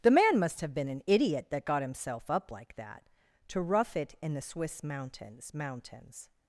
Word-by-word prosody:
The 235 - +10
man 365 - +8
must 170 -1 0
have 160 -4 -5
been 145 0 -2
an 135 0 -7
idiot 205 +8 +4
that 145 -2 -4
got 145 -2 +2
himself 130 -3 -7
up - - -1
like - - -15
that, - - -14 0.4
to 190 - -2
rough 210 +6 +2
it 145 - -3
in 160 -1 -3
the 140 - -5
Swiss 160 +4 -6
mountains 130 -5 -9
mountains. 135 -5 -10
150 Hz, 195 wpm, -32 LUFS, 135-180 Hz, 0.4 s, The